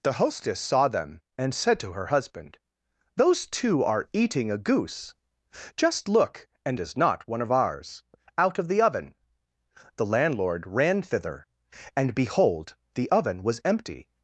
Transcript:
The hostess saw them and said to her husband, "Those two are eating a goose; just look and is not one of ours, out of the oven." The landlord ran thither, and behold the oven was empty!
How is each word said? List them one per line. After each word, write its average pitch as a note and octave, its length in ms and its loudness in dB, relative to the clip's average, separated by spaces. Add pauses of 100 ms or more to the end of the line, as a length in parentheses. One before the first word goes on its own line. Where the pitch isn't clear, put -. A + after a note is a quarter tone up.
The C3+ 100 2
hostess C#3+ 460 0
saw C#3 280 2
them E2 340 -4 (160)
and C3 160 -2
said - 280 0
to F#2+ 120 -8
her F#2+ 140 -6
husband, G2+ 500 -4 (600)
"Those E4+ 280 4
two F3+ 380 0
are A2 300 0
eating F#3 380 0
a G#2 60 -2
goose; B2+ 560 -2 (640)
just D#4+ 320 0
look - 400 2 (160)
and B2+ 160 -2
is E2+ 180 -8
not C#3 300 2
one A#2 160 -4
of A2+ 80 -2
ours, G2 500 -2 (380)
out F3+ 180 2
of F3+ 120 -2
the G3+ 120 2
oven." A2 320 0 (840)
The A#2 100 0
landlord G2+ 580 0
ran D3+ 380 0
thither, D#2+ 420 -4 (500)
and C3 200 0
behold A2 600 0 (200)
the B2 160 -2
oven A2 320 0
was A2+ 200 -2
empty! F3+ 460 -4 (140)